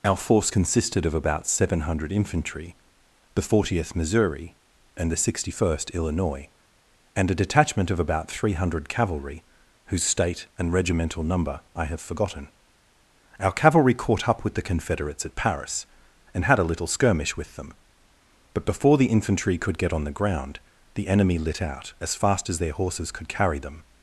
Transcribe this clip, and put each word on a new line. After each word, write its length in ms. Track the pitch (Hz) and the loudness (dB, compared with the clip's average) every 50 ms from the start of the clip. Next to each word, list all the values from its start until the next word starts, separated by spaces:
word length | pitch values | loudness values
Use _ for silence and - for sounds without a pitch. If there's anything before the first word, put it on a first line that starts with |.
| - | 4
Our 140 | 101 95 | 2 2
force 320 | - - - 117 107 98 | 2 4 4 4 4 4
consisted 580 | - - 101 87 - - 120 - - - 98 82 | 4 2 2 2 4 2 0 0 2 -2 0 0
of 80 | 82 76 | 0 0
about 320 | 80 73 78 76 73 - | 0 0 0 -2 -2 -2
seven 360 | - - - 101 - 98 82 | -4 0 0 0 0 0 -2
hundred 320 | 73 78 82 76 78 78 95 | 0 -2 -2 -4 -4 -2 -2
infantry, 640 | 104 101 - - 85 78 - - 78 82 87 - _ _ _ _ _ _ _ _ _ _ _ _ | -2 -2 0 -2 -4 -4 -4 -10 -10 -12 -14 -16 _ _ _ _ _ _ _ _ _ _ _ _
the 60 | 101 | -2
Fortieth 560 | - - 107 104 98 - 95 85 78 - - | 0 4 2 2 4 2 0 -2 -2 -2 -4
Missouri 580 | 87 80 78 104 117 107 87 71 69 85 - _ _ _ _ _ _ _ _ _ | -4 -2 2 2 2 2 2 0 -6 -12 -16 _ _ _ _ _ _ _ _ _
and 160 | - 85 82 | -4 -2 -2
the 60 | 82 | 0
Sixty 380 | - - - 85 - - 95 - | 0 -2 -2 -2 -4 -8 -8 -4
first 380 | - 110 87 78 73 - - | -2 0 0 0 -2 -4 -6
Illinois, 560 | - 87 80 78 76 90 95 80 69 69 71 - _ _ _ _ _ _ _ _ _ _ _ _ _ | -4 -4 -4 -2 -2 -2 -2 -2 -4 -6 -12 -18 _ _ _ _ _ _ _ _ _ _ _ _ _
and 120 | 101 92 90 | -2 0 0
a 60 | 95 | 2
detachment 560 | - 98 - - 147 151 - - - 92 87 | 0 0 2 4 4 4 4 2 -2 0 0
of 80 | 98 82 | 0 0
about 320 | 85 73 80 80 80 - | 0 0 0 -4 -4 -8
three 220 | - - - 107 95 | -8 -2 -2 -2 0
hundred 340 | 82 98 85 80 80 73 | 0 0 -2 -2 -4 -6
cavalry, 560 | - - 123 117 95 82 73 69 69 73 80 _ _ _ _ _ _ _ _ _ | -6 -2 -2 0 0 -2 -6 -8 -10 -12 -14 _ _ _ _ _ _ _ _ _
whose 180 | - 101 87 - | -4 -4 -2 0
state 420 | - - - 90 87 87 - - _ _ | -2 0 0 0 0 -2 -6 -12 _ _
and 140 | - 87 85 | -4 -2 0
regimental 540 | 85 92 90 87 87 82 82 80 - 82 80 | 2 2 2 2 2 0 0 -2 -4 -4 -2
number 340 | 80 90 90 85 71 69 69 _ _ _ | 0 0 0 0 -2 -4 -8 _ _ _
I 80 | 82 80 | -6 -6
have 160 | 69 78 - | -4 -6 -8
forgotten. 480 | - - 85 80 104 95 - 78 71 - _ _ _ _ _ _ _ _ _ _ _ _ _ _ _ _ - - | -8 -10 -2 -2 -2 -2 -4 -12 -14 -14 _ _ _ _ _ _ _ _ _ _ _ _ _ _ _ _ -10 -2
Our 100 | 98 95 | 0 0
cavalry 420 | - - - 156 151 165 139 127 123 | 0 6 6 6 8 8 6 6 4
caught 360 | 123 - - 113 92 - - | 2 2 0 0 2 2 0
up 160 | 117 - - | 0 0 -2
with 100 | 107 - | -4 -4
the 60 | - | -4
Confederates 640 | - - 92 82 - - 85 76 76 76 73 - - | -4 -2 -2 -2 0 -2 -4 -2 -2 -8 -8 -8 -12
at 100 | - _ | -8 _
Paris, 500 | - - 113 87 71 - - - - - _ _ - _ _ _ _ _ _ _ | -2 -2 -2 -2 -2 -6 -8 -10 -10 -10 _ _ -20 _ _ _ _ _ _ _
and 120 | 95 82 | -4 2
had 140 | 123 139 110 | 4 4 4
a 100 | 87 80 | 4 2
little 180 | 82 - 87 | 0 -2 -2
skirmish 480 | - - - 139 120 98 78 71 - - | -6 0 2 4 4 4 2 0 -2 -6
with 220 | - 69 - - | -6 -10 -10 -12
them, 160 | - 71 - - _ _ _ _ _ _ _ _ _ _ _ _ _ _ _ _ | -16 -16 -16 -18 _ _ _ _ _ _ _ _ _ _ _ _ _ _ _ _
but 120 | - - | -4 -2
before 320 | - - - - 139 147 | -2 -4 4 6 6 6
the 100 | 139 135 | 6 6
infantry 500 | - 113 107 - - 101 90 - 101 92 | 4 4 2 4 2 0 0 2 0 0
could 200 | 82 - - 87 | 0 -2 -4 -2
get 140 | - 90 87 | -2 -2 0
on 140 | 85 80 73 | 0 -2 -4
the 80 | 73 71 | -4 -4
ground 480 | - 101 104 92 73 67 67 73 - _ _ _ _ _ _ _ | -2 -2 0 0 -2 -4 -8 -12 -16 _ _ _ _ _ _ _
the 140 | - - - | -6 -2 2
enemy 280 | 95 104 98 92 87 | 4 4 6 4 4
lit 240 | 82 80 80 78 - | 2 0 -2 -2 -2
out 320 | 92 78 71 65 - - - _ | -4 -6 -6 -10 -14 -18 -12 _
as 160 | 85 82 - | -8 -8 -4
fast 340 | - - 101 98 92 - - | 0 2 2 2 2 -2 -6
as 100 | 90 80 | -4 -2
their 140 | 87 80 73 | -2 -4 -2
horses 380 | - 95 90 - - 80 - | -2 -2 -2 -2 -4 -8 -8
could 160 | - - 80 | -8 -12 -12
carry 320 | - - - 101 90 76 71 | -10 -2 0 0 2 0 -2
them. 240 | 69 69 73 78 - _ _ _ | -6 -10 -14 -14 -20 _ _ _